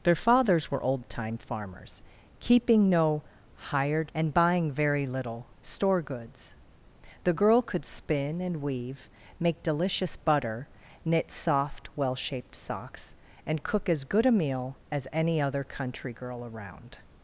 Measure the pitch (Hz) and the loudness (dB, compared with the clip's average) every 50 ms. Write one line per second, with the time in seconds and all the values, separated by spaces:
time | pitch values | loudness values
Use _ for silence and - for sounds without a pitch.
0 | _ 175 170 - - 233 240 262 254 220 180 160 - - 143 131 - 127 135 131 | _ 4 2 4 4 4 4 6 6 4 2 2 2 -2 -4 -2 0 0 -2 -2
1 | 120 - - - 113 110 113 113 - - 120 107 104 95 90 - - - - - | -4 -8 -6 -4 -4 -4 -4 -6 -6 -6 -6 -6 -6 -8 -10 -14 -16 -16 -16 -16
2 | - - - - - - - - - - 240 240 - - 226 220 202 190 180 170 | -18 -20 -20 -20 -20 -20 -20 -14 2 4 4 4 6 4 4 6 6 6 6 4
3 | 160 156 151 151 - - - - - - - - - - - 139 139 147 151 160 | 4 4 2 0 -4 -12 -20 -20 -20 -20 -20 -18 -10 -4 -2 -2 0 0 0 -2
4 | 160 - - 160 160 156 139 175 170 170 180 180 165 151 131 143 151 147 143 143 | -2 -4 -2 -2 -2 2 4 4 4 4 4 2 0 0 0 0 2 2 2 0
5 | 143 131 127 131 127 117 113 117 139 - - - - - - - 202 190 190 180 | 0 -2 -2 -4 -4 -4 -6 -8 -10 -16 -20 -20 -16 -16 -4 0 2 2 2 2
6 | 151 - 131 120 113 117 - - - - - - - - - - - - - - | 0 -4 -8 -8 -8 -12 -16 -18 -18 -18 -18 -20 -20 -20 -20 -20 -20 -20 -20 -20
7 | - - - - - 180 170 151 202 214 226 247 240 - - - - - - - | -20 -20 -20 -2 0 0 2 4 4 6 6 4 4 0 -4 -4 -4 -4 -12 -12
8 | - - 156 143 139 143 156 175 185 180 175 151 139 143 135 123 120 127 135 - | -2 -2 -2 0 0 -2 -4 -4 -4 -4 -4 -2 -2 -2 -2 -2 -4 -8 -10 -12
9 | - - - - - - - - 170 170 160 - - - 151 147 175 196 - - | -16 -20 -20 -20 -20 -20 -8 0 0 0 0 2 -2 -2 0 2 0 0 0 -2
10 | 185 170 - - - 160 151 147 135 113 110 117 139 - - - - - - - | -2 -4 -4 -2 2 4 4 4 2 -2 -6 -6 -10 -12 -18 -20 -20 -20 -20 -8
11 | - 160 165 160 - - - - - 170 147 139 139 147 - - - - - 147 | -2 0 0 0 0 -2 -8 -4 0 2 2 2 2 0 -6 -12 -14 -12 -4 -2
12 | 139 127 127 - - - 131 127 123 - - - - - 113 98 120 127 - - | -2 -2 -2 -2 -4 -6 -6 -6 -8 -10 -14 -12 -8 -8 -8 -8 -8 -12 -14 -14
13 | - - - - - - - - - 143 156 156 - - - 208 - - 165 143 | -14 -16 -18 -20 -20 -20 -20 -14 -6 -4 -4 -4 -2 -2 -2 -2 0 0 -2 -2
14 | 135 - - 214 233 262 233 208 165 139 131 127 127 131 135 - - - 147 143 | -2 0 0 2 4 4 4 4 2 0 -2 -4 -4 -8 -10 -14 -10 -6 -6 -6
15 | 127 - - 160 160 165 165 156 143 139 131 139 135 - - - 135 127 117 - | -6 -4 -2 0 0 2 2 2 0 0 -2 -4 -6 -6 -6 -6 -6 -6 -6 -6
16 | - 127 117 - 127 123 123 120 120 117 113 110 101 95 - - 110 120 - - | -8 -10 -8 -8 -10 -8 -8 -8 -10 -10 -10 -10 -12 -12 -14 -16 -16 -16 -18 -18
17 | - - - - | -18 -20 -20 -20